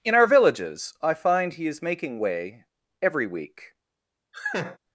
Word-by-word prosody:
In 225 0 +3
our 235 0 +10
villages 275 +3 +3
I 160 +1 +1
find 180 +2 +1
he 165 -2 -6
is 150 +1 -7
making 170 -8 -5
way 95 +1 -5 0.4
every - - +1
week. - - -12
165 Hz, 135 wpm, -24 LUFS, 135-180 Hz, 0.4 s, our